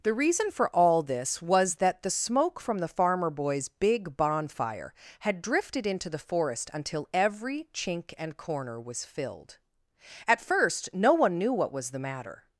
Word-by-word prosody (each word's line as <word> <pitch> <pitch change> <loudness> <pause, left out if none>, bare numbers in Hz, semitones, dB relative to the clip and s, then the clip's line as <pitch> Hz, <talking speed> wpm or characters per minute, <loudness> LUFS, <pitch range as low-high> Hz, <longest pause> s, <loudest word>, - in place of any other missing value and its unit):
The 220 - +3
reason 340 - +2
for 255 -10 0
all 170 -2 +7
this 135 +3 -3
was 185 0 +4
that 185 +1 +1
the 190 - -3
smoke 275 - +1
from 230 -6 -3
the 165 - -2
Farmer 180 0 +2
Boy's 145 -2 -3
big 195 - 0
bonfire 150 -8 -2 0.2
had 200 -5 -2
drifted 275 - -1
into 185 -3 -3
the 160 - -5
forest 155 -6 -2
until 150 0 -5
every 220 - 0
chink 170 -3 -5
and 160 -1 -8
corner 135 -9 -7
was 120 0 -7
filled. - - -10 0.7
At 230 - +6
first 375 +2 +2
no 225 +11 +6
one 265 - +4
knew 225 +8 +1
what 250 - 0
was 135 -2 -6
the 135 - -7
matter. 135 -2 -9
175 Hz, 170 wpm, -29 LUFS, 150-220 Hz, 0.7 s, all